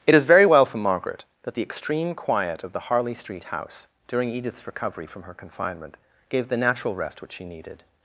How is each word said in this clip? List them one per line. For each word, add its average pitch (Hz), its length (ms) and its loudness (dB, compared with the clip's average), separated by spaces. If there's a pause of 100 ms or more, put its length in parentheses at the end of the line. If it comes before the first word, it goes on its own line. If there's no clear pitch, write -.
It 151 80 8
is 147 100 8
very 175 220 8
well 156 220 8
for - 120 -8
Margaret 98 480 -2 (180)
that - 120 -10
the 117 80 -4
extreme 160 500 -4
quiet 98 520 -2
of 92 100 -12
the 95 60 -4
Harley 120 340 -2
Street 95 300 -12
house, - 420 -10 (220)
during 123 220 -2
Edith's 123 360 -8
recovery 92 400 -8
from 92 160 -16
her 87 120 -16
confinement, 85 640 -10 (320)
gave 127 200 -2
the 127 100 -2
natural 123 360 0
rest 85 280 -6
which - 100 -16
she 92 140 -14
needed. 82 380 -16 (200)